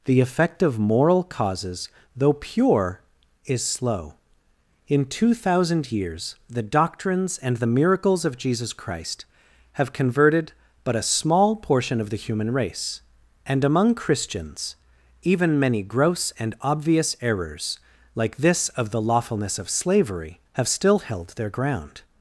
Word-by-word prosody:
The 130 -1 +5
effect 160 +8 +1
of 140 -11 +2
moral 135 +13 +5
causes 95 - -5 0.3
though 140 +3 +4
pure 145 - +1 0.4
is 125 -4 -2
slow. 105 - -2 0.7
In 140 -1 +2
two 225 - +2
thousand 175 - +1
years 90 -5 -5
the 120 0 -4
doctrines 185 - 0
and 125 -5 -2
the 120 0 -1
miracles 180 - +3
of 145 -7 -2
Jesus 120 -3 -3
Christ 80 -1 -8 0.5
have - - -2
converted 150 +4 +3 0.3
but 125 -2 -1
a 110 - -1
small 190 - +4
portion 130 - 0
of 105 -2 -5
the 110 - -3
human 110 +1 -4
race, 120 - -3 0.4
and 135 +1 +1
among 175 +11 +5
Christians 115 - -3 0.5
even 175 -4 +3
many 120 -7 +2
gross 140 - +1
and 110 -2 -4
obvious 155 +3 +1
errors, 90 -11 -3 0.4
like 110 -1 -3
this 170 +2 +3
of 120 -4 -2
the 115 - -2
lawfulness 110 -3 -1
of - - -8
slavery, 90 - 0
have 130 -3 -1
still 200 +1 +4
held 90 - -9
their 110 -3 -5
ground. 125 - -5
130 Hz, 140 wpm, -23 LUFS, 110-165 Hz, 0.7 s, The